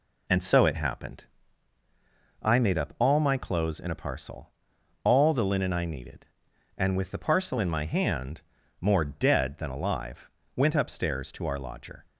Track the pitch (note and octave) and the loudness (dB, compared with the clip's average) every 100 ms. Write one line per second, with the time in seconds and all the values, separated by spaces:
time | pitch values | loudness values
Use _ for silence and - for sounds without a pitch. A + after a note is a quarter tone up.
0 | _ _ _ F#2 - C3+ F2 D#2+ C#2+ A1 | _ _ _ 0 6 6 6 4 -4 -4
1 | A1 - - _ _ _ _ _ _ _ | -12 -14 -20 _ _ _ _ _ _ _
2 | _ _ _ _ - B2 A2+ E2 D2 - | _ _ _ _ 2 4 4 2 -2 0
3 | B2+ D3 D3 C3+ - F2 D#2+ D#2 F2 E2 | 2 2 2 -2 -2 0 0 -2 -6 -6
4 | D2 C2+ - - - _ _ _ _ _ | -6 -8 -10 -14 -16 _ _ _ _ _
5 | G#2+ B2+ D#3 C#3 G2 G2 F#2 F2+ E2+ C#2+ | 2 4 4 2 2 2 0 0 -2 -6
6 | A#1+ - - _ _ _ _ - F#2+ F#2+ | -10 -18 -20 _ _ _ _ -2 0 0
7 | F#2 - - E3+ - B2+ F2+ D#2+ D2+ F3+ | -2 -4 0 0 0 -2 0 -2 -2 0
8 | D#3+ D2 C2 D#2 _ _ _ _ G2+ G2 | 0 -2 -6 -12 _ _ _ _ 2 2
9 | D2 C#2+ C3+ A2 C2+ C#2+ D2 C2+ F#2 C#2 | 2 0 2 2 0 -4 -8 -4 -2 -2
10 | A#1 - - _ _ - D3+ D3+ - - | -6 -14 -20 _ _ 0 0 2 -2 -4
11 | E2+ C2+ C#2 - E2 C#2 C2 A#1 - - | -4 -4 -6 -6 -4 -4 -6 -10 -14 -18
12 | _ | _